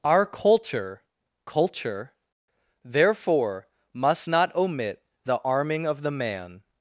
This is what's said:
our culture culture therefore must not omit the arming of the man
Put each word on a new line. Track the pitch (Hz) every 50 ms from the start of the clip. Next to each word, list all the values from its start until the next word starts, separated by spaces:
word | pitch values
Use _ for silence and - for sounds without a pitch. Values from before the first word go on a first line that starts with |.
| -
our | 147 160 185 202
culture | 202 - - - 208 220 220 - - - 117 98 95 95 - _ _ _ _ _ _ _ _ _
culture | - - 151 165 - - - - 120 101 98 120 139 _ _ _ _ _ _ _ _ _ _ _ _ _ _
therefore | _ 127 120 143 160 202 220 - - 196 165 147 120 104 95 95 - _ _ _ _ _
must | _ 123 131 143 165 - - 165
not | 165 165 180 175 -
omit | 170 185 190 165 131 113 104 95 _ _ _ _ _ _
the | 127 127 -
arming | - 131 131 139 147 151 156 156 165
of | 156 147 139
the | 147 147
man | 143 139 123 113 101 95 90 90 90 98 _ _ _ _